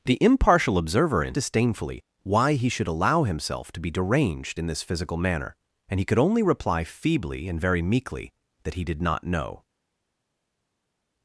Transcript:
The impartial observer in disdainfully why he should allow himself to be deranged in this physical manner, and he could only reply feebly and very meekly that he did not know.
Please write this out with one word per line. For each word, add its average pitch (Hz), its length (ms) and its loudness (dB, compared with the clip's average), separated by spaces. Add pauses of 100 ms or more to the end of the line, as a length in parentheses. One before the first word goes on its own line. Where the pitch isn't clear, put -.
The 127 160 2
impartial 180 560 4
observer 90 460 2
in 67 120 -6
disdainfully 104 680 -2 (200)
why 117 300 2
he 123 160 0
should 95 180 -2
allow 104 360 2
himself 76 480 -4
to - 80 -10
be 82 100 -4
deranged 92 680 -2
in 82 80 -4
this 80 160 -4
physical 85 360 -4
manner, 87 380 -2 (320)
and 98 120 -2
he 92 60 0
could 107 120 2
only 208 240 4
reply 104 420 0
feebly 85 640 -4
and 85 120 -4
very 90 220 2
meekly 87 500 -2 (320)
that - 100 -6
he 90 100 -6
did 80 180 -4
not 85 220 0
know. 69 380 -4 (1600)